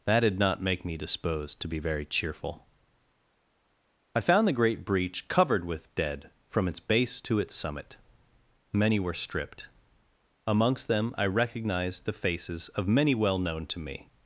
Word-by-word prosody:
"That 110 Hz, +3 st, +5 dB
did 105 Hz, -4 st, +3 dB
not 95 Hz, -2 st, +3 dB
make 95 Hz, -2 st, -1 dB
me 85 Hz, -2 st, -4 dB
disposed 75 Hz, -2 st, -2 dB
to -, -, -3 dB
be 80 Hz, -1 st, -4 dB
very 75 Hz, -2 st, -3 dB
cheerful. 75 Hz, -, -3 dB, 1.5 s
"I -, -, +3 dB
found 200 Hz, +5 st, +6 dB
the -, -, +3 dB
great 115 Hz, -3 st, +2 dB
breach 90 Hz, -2 st, -1 dB
covered 180 Hz, -, +4 dB
with 80 Hz, -2 st, -8 dB
dead 70 Hz, -1 st, -3 dB, 0.2 s
from 90 Hz, -, 0 dB
its 85 Hz, -, -5 dB
base 120 Hz, +3 st, +2 dB
to 110 Hz, -3 st, 0 dB
its -, -, -3 dB
summit. -, -, -6 dB, 0.8 s
Many 105 Hz, +1 st, +4 dB
were 90 Hz, -3 st, -2 dB
stripped. -, -, -5 dB, 0.8 s
Amongst 115 Hz, +4 st, +2 dB
them 115 Hz, +3 st, 0 dB
I 100 Hz, -, +2 dB
recognized 100 Hz, -4 st, -1 dB
the 105 Hz, -, -2 dB
faces 85 Hz, -4 st, -2 dB
of 100 Hz, -3 st, -4 dB
many 140 Hz, +6 st, +5 dB
well 100 Hz, -4 st, +2 dB
known 80 Hz, -3 st, -3 dB
to -, -, -3 dB
me. 70 Hz, -4 st, -10 dB
95 Hz, 165 wpm, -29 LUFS, 85-115 Hz, 1.5 s, found